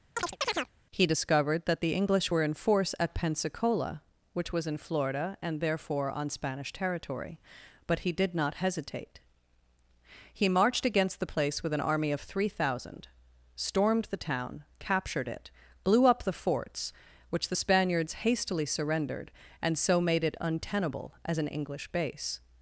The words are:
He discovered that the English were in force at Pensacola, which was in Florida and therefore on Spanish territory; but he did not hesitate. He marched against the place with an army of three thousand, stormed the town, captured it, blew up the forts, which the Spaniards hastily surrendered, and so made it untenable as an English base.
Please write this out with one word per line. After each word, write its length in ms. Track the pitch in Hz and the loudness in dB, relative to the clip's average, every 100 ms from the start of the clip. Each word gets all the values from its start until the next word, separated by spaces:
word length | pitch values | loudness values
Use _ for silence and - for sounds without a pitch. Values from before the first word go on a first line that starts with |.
| _ - 349 - 539 403 247 _ _ | _ -6 -6 -2 0 0 -2 _ _
He 140 | - 175 | 0 2
discovered 600 | 156 - 156 147 156 - | 2 4 2 4 0 0
that 160 | 170 | 0
the 120 | 165 | 0
English 380 | 180 196 190 - | 0 2 2 2
were 140 | 165 | 2
in 100 | 151 | 2
force 400 | 156 - 202 185 - | 0 2 2 2 -2
at 140 | 170 | -2
Pensacola, 880 | - 165 156 - - 233 208 127 147 _ _ _ | 0 -2 -2 -4 -2 0 0 -2 -6 _ _ _
which 180 | 175 170 | -6 -2
was 160 | 170 156 | -2 -2
in 100 | 151 | -6
Florida 600 | - 160 135 135 175 196 | -2 0 0 0 -4 -4
and 180 | 170 156 | -6 -2
therefore 500 | 160 156 - 143 139 | 0 -2 -2 -2 -2
on 200 | - 147 | -2 -6
Spanish 420 | - 143 131 135 | -4 -6 -6 -10
territory; 680 | - 185 170 - 127 - 165 - - - - - | -4 -4 -4 -6 -6 -6 -12 -18 -20 -20 -18 -2
but 120 | 170 | 0
he 120 | 185 | 0
did 220 | 160 190 | 0 0
not 220 | 170 147 - | 0 -2 0
hesitate. 640 | 190 175 - - - - _ _ _ _ _ _ _ _ - - - | -2 -2 -8 -10 -12 -20 _ _ _ _ _ _ _ _ -20 -20 -20
He 160 | - 196 | 0 4
marched 380 | 185 226 - - | 6 4 4 2
against 340 | 202 190 - | 2 2 -2
the 60 | |
place 400 | 180 - 143 - | -4 0 0 0
with 100 | 160 | -2
an 80 | 147 | 0
army 300 | - 156 151 | 0 0 0
of 100 | 143 | -2
three 280 | - 196 208 | -4 -2 -2
thousand, 580 | - 147 127 - - - - - - - | 0 -2 -2 -8 -14 -18 -20 -20 -20 -20
stormed 540 | - - 190 208 226 214 | -8 -2 2 4 2 0
the 60 | 180 | -6
town, 460 | - 127 123 147 - _ | -2 -2 -4 -10 -16 _
captured 500 | - 190 - 147 127 | 0 0 0 -4 -4
it, 200 | - - - - - | -8 -12 -20 -20 -4
blew 220 | 185 226 | 2 6
up 180 | 254 240 | 6 4
the 100 | - | 0
forts, 600 | - - 135 - - - - - - - | -2 0 0 -2 -8 -10 -12 -20 -20 -6
which 200 | 170 - | -4 -2
the 60 | |
Spaniards 600 | 185 - 190 185 170 160 | -4 4 4 4 2 0
hastily 520 | - 220 247 - 170 | 0 0 0 0 -2
surrendered, 680 | 147 - 151 160 143 127 - - - - | -2 -2 0 0 0 -4 -8 -16 -20 -4
and 160 | 165 160 | -2 0
so 240 | - 175 | 2 4
made 220 | 175 165 | 4 2
it 140 | 156 - | 2 -2
untenable 720 | 165 160 - 208 175 - - - | -2 -2 -2 -2 -2 -4 -10 -10
as 140 | - 160 | -4 -2
an 100 | 151 | -2
English 400 | 151 147 143 - | -4 -6 -8 -6
base. 500 | 175 156 143 - - - - | -4 -4 -4 -8 -8 -14 -20